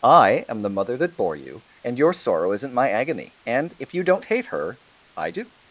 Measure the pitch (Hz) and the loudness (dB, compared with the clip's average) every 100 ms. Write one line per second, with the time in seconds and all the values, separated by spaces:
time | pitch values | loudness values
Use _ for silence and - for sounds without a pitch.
0 | 120 165 101 131 - 110 101 98 98 127 | 8 8 8 4 -2 -6 -4 -2 -4 -2
1 | 175 - 92 76 65 78 _ _ 123 123 | -4 -2 -4 -4 -12 -18 _ _ -8 2
2 | 156 180 - 85 87 101 135 123 131 104 | 2 2 -2 0 0 -2 -4 -2 0 0
3 | 139 120 - _ - 123 165 - 135 175 | -2 -6 -10 _ -4 -2 -4 -10 -8 -2
4 | 180 185 - 240 - 73 80 123 _ _ | 2 0 0 -4 -2 -6 -6 -8 _ _
5 | _ - 82 185 226 _ _ | _ -8 -6 -6 -12 _ _